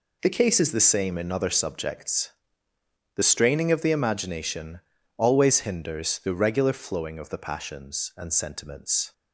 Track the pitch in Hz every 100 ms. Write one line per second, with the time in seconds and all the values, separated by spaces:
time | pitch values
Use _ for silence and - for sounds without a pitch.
0 | _ _ 190 - 240 - 147 117 - 104
1 | 95 87 87 92 95 - 80 - 71 71
2 | - - - _ _ _ _ _ _ _
3 | _ - - - 117 151 165 160 160 156
4 | 120 101 92 82 - 82 80 85 _ _
5 | _ - 117 139 139 127 110 87 80 78
6 | 80 - 95 90 107 113 135 127 - 90
7 | 80 80 76 - - 76 - 71 69 -
8 | - - 87 - 78 - 73 71 - -
9 | - _ _